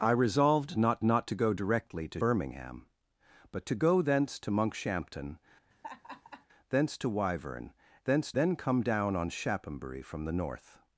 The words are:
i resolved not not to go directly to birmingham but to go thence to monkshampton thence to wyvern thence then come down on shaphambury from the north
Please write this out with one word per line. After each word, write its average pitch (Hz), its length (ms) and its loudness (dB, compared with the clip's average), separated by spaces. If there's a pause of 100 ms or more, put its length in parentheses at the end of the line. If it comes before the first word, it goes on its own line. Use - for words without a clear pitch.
i 110 60 4
resolved 139 680 4
not 113 260 2
not 113 260 2
to 107 80 -2
go 110 180 2
directly 95 560 -2
to - 100 -8
birmingham 64 720 -2 (640)
but 95 140 -8
to 120 60 -2
go 165 280 4
thence 139 380 2
to - 120 -4
monkshampton 90 880 -2 (1300)
thence 147 280 0
to 131 120 -2
wyvern 73 640 -4 (300)
thence 143 280 2
then 165 220 2
come 127 260 0
down 101 340 0
on 85 140 0
shaphambury 69 760 -6
from 78 220 -8
the 80 60 -2
north 82 480 -4 (180)